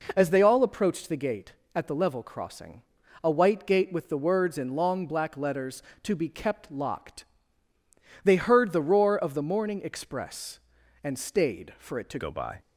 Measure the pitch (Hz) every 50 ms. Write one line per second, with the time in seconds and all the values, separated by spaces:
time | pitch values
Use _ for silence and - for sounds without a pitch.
0 | - - - - 190 160 185 190 202 208 240 262 262 202 - - 214 175 156 -
1 | - - 165 139 135 135 113 101 - - - _ _ _ _ 170 160 - 147 147
2 | 190 175 131 120 107 - - 120 92 87 - - 87 82 78 117 _ _ _ _
3 | _ _ - - - 165 151 147 175 202 214 202 - - 190 190 190 - 175 165
4 | - _ 160 139 139 170 185 190 185 175 - 147 131 127 131 151 175 180 185 190
5 | 180 139 156 160 156 151 - 139 143 143 135 139 131 131 131 - - - - _
6 | - - 208 151 165 151 _ - - 220 208 _ - - 147 139 143 123 98 -
7 | _ - _ - - _ _ _ _ _ _ _ _ _ _ _ _ _ _ _
8 | _ _ - - _ 196 190 175 - 214 247 247 247 196 160 170 143 156 196 208
9 | 208 202 208 - - 160 135 - 143 156 185 220 220 208 208 196 - 160 - -
10 | - _ - 123 98 - - - - - - _ _ _ _ _ _ _ _ _
11 | - 147 135 - - - _ 208 170 131 95 82 - - - _ - - 139 120
12 | 98 - - 135 90 76 71 73 62 57 53 - _ _ _